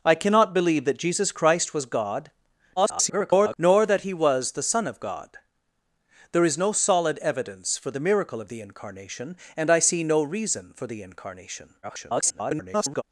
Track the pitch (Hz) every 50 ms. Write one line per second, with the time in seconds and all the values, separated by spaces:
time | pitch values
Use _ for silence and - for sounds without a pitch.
0 | _ 165 165 165 - 202 208 220 220 202 175 185 180 170 160 147 123 139 127 -
1 | - 175 170 - 202 - - - 165 156 165 175 - - - 151 131 120 - 120
2 | 107 101 107 135 151 - _ _ _ _ _ _ _ _ _ 180 196 - - -
3 | - - - 196 190 - 180 190 208 202 - - 160 175 190 208 220 202 208 185
4 | - 196 190 160 160 147 135 131 127 - - 151 135 - - 233 214 143 107 _
5 | - 98 90 78 - _ _ - _ _ _ _ _ _ _ _ _ _ _ _
6 | _ _ _ _ - _ - 170 175 165 135 156 185 208 208 - - - 190 175
7 | 170 156 151 147 - 160 131 131 113 101 98 92 92 - - - - 139 131 139
8 | 147 180 208 202 170 - 127 113 107 95 120 113 104 101 - - - 104 98 95
9 | 98 95 - - 120 160 180 _ - - - - 160 156 170 165 160 - 180 170
10 | 160 156 156 156 151 139 175 220 220 202 - 104 92 87 _ - 135 113 117 107
11 | 98 92 - - - 101 92 92 92 - - - - _ _ _ - 101 - -
12 | - - - - - - - - 104 127 156 156 185 185 190 208 202 135 143 135
13 | 117 _